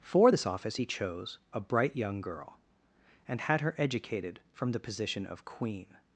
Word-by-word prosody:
For 220 +8 +9
this - - +5
office 100 +3 -2
he 125 - -1
chose 90 -6 -4
a - - -3
bright 120 +8 +2
young 100 -4 -2
girl, 85 -6 -9 0.7
and 125 -1 -4
had 155 0 +3
her 160 +2 +1
educated 115 -10 -2
from 125 -2 -1
the 115 - -1
position 105 -3 -3
of - - -12
Queen. 105 -6 -7
110 Hz, 175 wpm, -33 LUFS, 95-125 Hz, 0.7 s, For